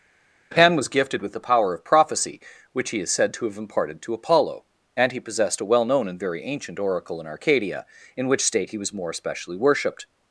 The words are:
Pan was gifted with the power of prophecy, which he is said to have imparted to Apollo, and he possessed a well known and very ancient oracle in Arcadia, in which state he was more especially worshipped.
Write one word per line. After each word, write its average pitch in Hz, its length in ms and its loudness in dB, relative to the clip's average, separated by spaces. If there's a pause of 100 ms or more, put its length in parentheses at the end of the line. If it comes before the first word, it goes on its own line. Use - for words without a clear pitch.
(520)
Pan 170 240 6
was 131 120 -2
gifted 135 340 0
with 98 100 -8
the - 80 -10
power 113 320 2
of 82 100 -8
prophecy, - 560 2 (360)
which 131 160 -4
he 110 100 -2
is 87 100 -4
said 101 220 2
to - 140 -6
have 101 100 -6
imparted 92 460 -4
to 117 100 -6
Apollo, 110 540 0 (280)
and 123 160 2
he 127 100 -8
possessed 107 420 -2
a 98 80 -6
well 117 160 4
known 127 200 0
and 90 140 -8
very 87 220 -4
ancient 113 360 -10
oracle 90 440 -4
in 80 40 -14
Arcadia, 85 600 -2 (320)
in 131 100 -4
which 135 160 0
state 92 240 -2
he - 80 -10
was 101 160 -6
more 92 160 -8
especially 82 480 -8
worshipped. 127 480 0 (260)